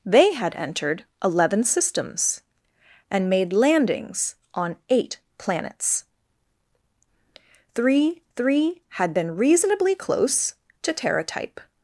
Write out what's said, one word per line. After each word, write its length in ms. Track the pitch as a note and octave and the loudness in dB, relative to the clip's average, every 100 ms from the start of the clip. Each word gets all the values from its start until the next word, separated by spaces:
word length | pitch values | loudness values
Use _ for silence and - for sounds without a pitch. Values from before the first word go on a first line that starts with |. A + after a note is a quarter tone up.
They 280 | G3 A3 G4 | 4 6 6
had 220 | D4+ F3 | 2 -4
entered 500 | - D3 D#3+ D3 E3+ _ _ | -4 -8 -4 -4 -4 _ _
eleven 400 | G3 E3+ E3 G3+ | 0 2 2 2
systems, 800 | B3 F4+ F4 - B2 - - - _ _ _ _ _ - _ | 0 0 -2 -4 -6 -4 -4 -4 _ _ _ _ _ -20 _
and 200 | G3 F#3 | -2 0
made 240 | F#3+ F3+ | 0 2
landings 800 | F#3+ C4+ D#4+ A3+ - - F3+ - - _ | 2 4 4 2 -2 -6 -6 -6 -8 _
on 240 | - F3 - _ | -8 -8 -8 _
eight 300 | B3 - - _ - | 0 0 -12 _ -10
planets. 680 | - F3 - - - - _ _ _ _ _ _ _ _ _ _ _ _ _ - _ _ _ | -4 -4 -6 -6 -4 -4 _ _ _ _ _ _ _ _ _ _ _ _ _ -20 _ _ _
Three 480 | - A#3+ C#4 D4+ E4+ _ - | -2 2 4 2 -2 _ -4
three 460 | B3+ C#4+ D#4 F4 _ | 0 2 0 -4 _
had 240 | - F3+ | -4 -2
been 220 | E3 E3 E3 | 0 -4 0
reasonably 600 | C4 E4+ G4 G4+ F#4 F#4+ | 2 4 2 0 0 0
close 580 | - - C4 - - _ _ _ | -2 0 0 0 -4 _ _ _
to 120 | - | -6
Terra 300 | D#4+ - D#3+ | -4 -2 -4
type. 360 | D#3+ - - - - _ | -4 -8 -10 -12 -20 _